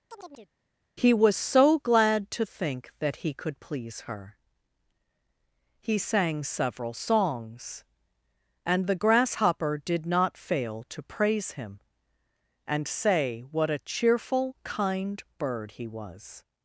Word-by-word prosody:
He 245 -1 +6
was 215 -3 +5
so 290 +4 +6
glad 215 -5 +4
to 225 - -1
think 150 -11 -6
that 150 -1 -3
he 160 - -2
could 145 0 -8
please 120 -6 -8
her. 105 -2 -11 1.4
He 220 -1 -1
sang 185 -7 0
several 125 -3 -3
songs, 125 - -2 0.8
and 180 +2 +1
the 195 - +2
Grasshopper 195 -9 +3
did 170 -1 -2
not 180 +1 +1
fail 115 -10 -4
to - - -10
praise 210 -1 -1
him, 105 -8 -12 0.8
and 150 0 -2
say 145 - +1
what 155 +5 -2
a 150 - 0
cheerful, 260 - 0
kind 195 0 -3 0.2
bird 120 - -5
he 120 +1 -10
was. 105 -3 -13
170 Hz, 120 wpm, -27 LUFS, -, 1.4 s, He